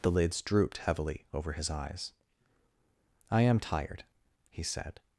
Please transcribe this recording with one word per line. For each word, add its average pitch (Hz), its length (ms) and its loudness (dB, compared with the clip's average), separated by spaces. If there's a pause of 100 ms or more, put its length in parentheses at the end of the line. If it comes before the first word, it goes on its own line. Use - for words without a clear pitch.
The 90 100 4
lids 85 300 2
drooped - 380 2
heavily 76 540 -2
over 80 200 -4
his 80 160 -4
eyes. 73 440 -8 (1160)
"I 113 120 4
am 120 180 6
tired," - 460 -4 (440)
he - 140 -10
said. - 380 -8 (160)